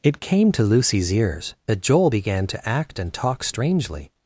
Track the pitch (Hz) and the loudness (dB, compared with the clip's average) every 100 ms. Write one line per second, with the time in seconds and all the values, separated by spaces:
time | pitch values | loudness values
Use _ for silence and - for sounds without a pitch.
0 | 147 - - 190 220 - 104 117 123 101 | 0 0 -2 2 4 4 4 4 2 0
1 | 90 101 107 78 - - - 104 - 151 | 0 0 0 -4 -12 -10 -4 -2 2 4
2 | 175 110 101 95 95 - 110 131 156 - | 4 2 -2 -2 -4 -6 -4 -4 -4 -6
3 | 87 - 127 131 - - 139 185 95 73 | -8 -4 -4 -4 -6 -2 0 0 -2 -10
4 | 73 _ | -14 _